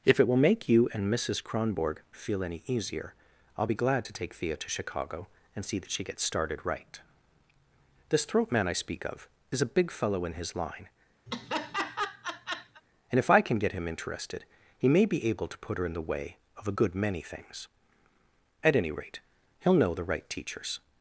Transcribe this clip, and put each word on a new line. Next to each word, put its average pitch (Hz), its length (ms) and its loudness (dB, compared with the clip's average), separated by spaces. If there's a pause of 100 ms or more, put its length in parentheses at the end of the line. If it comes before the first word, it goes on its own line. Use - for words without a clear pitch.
If - 160 6
it 120 80 8
will 123 100 4
make 165 300 4
you 117 260 6
and 101 180 0
Missus 110 300 -2
Kronborg 90 600 -2 (100)
feel 98 320 -4
any 85 220 -6
easier, 104 480 -4 (420)
I'll 107 120 0
be 110 100 0
glad 123 300 0
to - 80 -14
take - 220 -8
Thea 80 220 -4
to - 120 -12
Chicago - 600 -6 (260)
and 104 100 -6
see 101 140 -4
that - 120 -8
she - 120 -6
gets - 200 -8
started 80 420 -2
right. - 360 -6 (1080)
This 151 140 2
throat 226 260 0
man 104 160 2
I 87 60 0
speak - 340 -6
of - 200 -10 (240)
is 131 120 0
a 123 100 -2
big 180 180 2
fellow 98 340 -2
in 82 100 -6
his 85 200 -8
line, 87 340 -6 (2250)
and 123 80 4
if 123 100 2
I 202 140 8
can 113 160 0
get 98 140 0
him 87 140 -4
interested, - 580 -8 (340)
he 127 100 4
may 180 160 6
be 170 220 -2
able 98 200 0
to - 120 -12
put - 180 -6
her 90 80 -2
in 82 80 -4
the 82 80 -4
way 76 360 -6 (200)
of 95 100 -10
a 101 60 -2
good 98 240 2
many 98 260 0
things. - 460 -14 (960)
At 151 140 6
any 82 160 2
rate, - 260 -10 (400)
he'll 180 140 4
know 104 220 6
the 85 100 -4
right 85 240 -2
teachers. - 500 -8 (220)